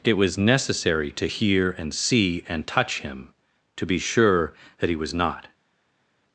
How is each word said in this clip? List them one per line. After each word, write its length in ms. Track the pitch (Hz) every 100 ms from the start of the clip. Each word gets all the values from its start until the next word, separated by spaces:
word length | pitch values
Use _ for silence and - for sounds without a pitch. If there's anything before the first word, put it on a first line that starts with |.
It 100 | 120
was 240 | 98 95 85
necessary 720 | 104 135 - - 90 80 71
to 160 | - 90
hear 460 | - 107 95 92
and 220 | 90 78
see 500 | - - 123 92 85 -
and 220 | 82 78
touch 320 | - 120 -
him 340 | 73 67 67 _ _ _ _ -
to 80 | 85
be 120 | 87
sure 560 | - - 110 92 78 - - _
that 100 | 87
he 80 | 80
was 180 | 76
not. 320 | 85 85 71 - _ _ _ _ _ _ _ _